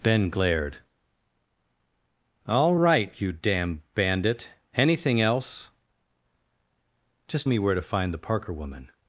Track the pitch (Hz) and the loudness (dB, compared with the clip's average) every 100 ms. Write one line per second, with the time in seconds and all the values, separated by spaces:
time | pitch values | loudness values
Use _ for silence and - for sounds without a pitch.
0 | 117 110 95 87 92 82 73 - _ _ | 2 2 0 0 0 0 -4 -10 _ _
1 | _ _ _ _ _ _ _ _ _ _ | _ _ _ _ _ _ _ _ _ _
2 | _ _ _ _ - 117 160 175 170 151 | _ _ _ _ -2 2 2 4 4 4
3 | 98 - 95 78 107 92 87 78 _ - | 0 -4 -4 -2 0 0 -2 -6 _ 0
4 | 95 92 101 120 - _ _ - 143 165 | 2 2 0 -2 -10 _ _ 0 2 2
5 | 143 117 110 123 - - - _ _ _ | 0 2 2 0 -4 -10 -14 _ _ _
6 | _ _ _ _ _ _ _ _ _ _ | _ _ _ _ _ _ _ _ _ _
7 | _ _ - 151 135 117 98 90 - 101 | _ _ -6 -4 0 0 2 0 -2 -2
8 | 92 82 - 110 - 78 73 64 65 _ | -2 -6 -4 -4 -4 -10 -10 -12 -18 _